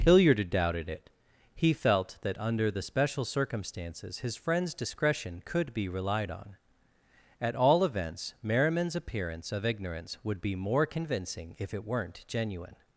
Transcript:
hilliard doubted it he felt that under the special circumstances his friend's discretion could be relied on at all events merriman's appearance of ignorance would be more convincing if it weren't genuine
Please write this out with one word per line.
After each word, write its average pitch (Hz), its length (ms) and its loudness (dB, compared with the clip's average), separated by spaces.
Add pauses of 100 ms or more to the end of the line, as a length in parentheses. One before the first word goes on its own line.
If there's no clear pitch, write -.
hilliard 156 480 8
doubted 85 400 0
it - 220 -10 (420)
he 160 200 2
felt 101 500 2
that 101 160 -4
under 110 320 0
the 95 100 -4
special 139 420 -2
circumstances 95 960 -6
his 120 160 -4
friend's 170 380 -2
discretion 95 720 -2
could 156 300 -2
be 98 160 0
relied 98 420 -2
on 95 240 -12 (880)
at 117 120 -2
all 143 300 6
events 90 580 -4
merriman's 156 540 0
appearance 87 560 -6
of 104 140 -4
ignorance 90 580 -6
would 104 160 -2
be 98 160 -2
more 110 300 0
convincing 101 720 -6
if 98 160 -6
it 101 100 -6
weren't 107 440 -6
genuine 101 480 -6 (200)